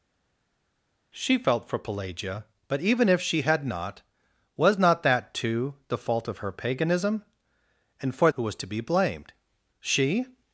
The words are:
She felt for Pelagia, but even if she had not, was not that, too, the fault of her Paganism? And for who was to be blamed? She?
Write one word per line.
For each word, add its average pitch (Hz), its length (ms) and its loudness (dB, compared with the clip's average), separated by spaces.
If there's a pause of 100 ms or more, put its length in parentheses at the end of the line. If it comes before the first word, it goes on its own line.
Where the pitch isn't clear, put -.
(1160)
She - 220 0
felt 123 320 0
for 120 80 -2
Pelagia, 98 680 -6 (220)
but 139 140 -2
even 226 260 2
if 180 140 4
she 156 220 -2
had 156 200 0
not, 95 380 -6 (560)
was 185 220 4
not 170 240 4
that, 127 320 2
too, 120 400 -2 (140)
the 120 80 -2
fault 117 300 -4
of 101 120 -6
her 98 120 -6
Paganism? 170 720 -2 (800)
And 131 140 -2
for 160 200 4
who 120 100 -2
was 104 120 -2
to - 100 -12
be 107 140 -4
blamed? 131 520 -2 (480)
She? 175 480 0 (240)